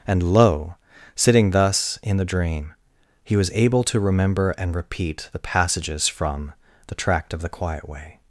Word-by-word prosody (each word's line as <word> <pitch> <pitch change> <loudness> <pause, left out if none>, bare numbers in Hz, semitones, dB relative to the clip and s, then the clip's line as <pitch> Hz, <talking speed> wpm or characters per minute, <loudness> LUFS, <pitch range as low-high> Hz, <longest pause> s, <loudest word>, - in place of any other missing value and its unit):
And 90 -3 0
lo! 85 -8 +4 0.4
sitting 115 -5 +5
thus, 95 0 +2
in 100 -3 -2
the 95 - -1
dream, 85 -4 -4 0.5
he 105 - -2
was 95 -3 +1
able 125 +3 +3
to 120 - 0
remember 95 -1 +1
and 90 -2 -6
repeat 85 -2 -7
the - - -9
passages 85 -4 0
from 75 -1 -5 0.3
"The - - -11
Tract - - -2
of 80 - -10
the 85 - -6
Quiet 80 -3 -8
Way." 75 +3 -16
90 Hz, 165 wpm, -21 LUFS, 80-95 Hz, 0.5 s, sitting